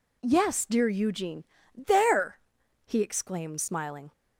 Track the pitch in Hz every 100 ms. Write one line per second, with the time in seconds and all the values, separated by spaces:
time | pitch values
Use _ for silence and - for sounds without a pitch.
0 | _ _ 247 311 403 - - 233 233 196
1 | 214 185 185 156 - _ _ - 269 392
2 | 453 330 175 - _ _ _ _ _ 226
3 | 202 - - 185 160 151 - 170 151 147
4 | 147 _ _